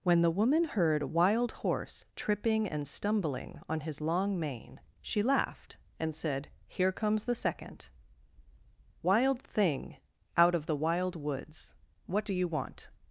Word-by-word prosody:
When 175 -2 +5
the 170 0 +5
Woman 240 - +3
heard 165 - +2
Wild 200 - +3
Horse - - -3
tripping 220 +1 +1
and 150 -4 -4
stumbling 185 -3 -2
on 160 0 -1
his 150 -1 -6
long 180 +5 +1
mane, 140 -8 -6 0.2
she 205 - 0
laughed 270 +4 0 0.2
and 160 -1 -2
said, 145 -3 -2 0.2
'Here 185 0 +1
comes 215 +1 0
the 245 - +1
second. - - -4 1.1
Wild 245 +7 +4
Thing 180 - 0 0.4
out 170 +1 +7
of 155 -3 -2
the 155 - 0
Wild 170 +4 0
Woods 150 +1 -5 0.3
what 210 +3 -1
do 195 - -1
you 180 0 +1
want? 155 -6 -5
175 Hz, 145 wpm, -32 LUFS, 155-210 Hz, 1.1 s, out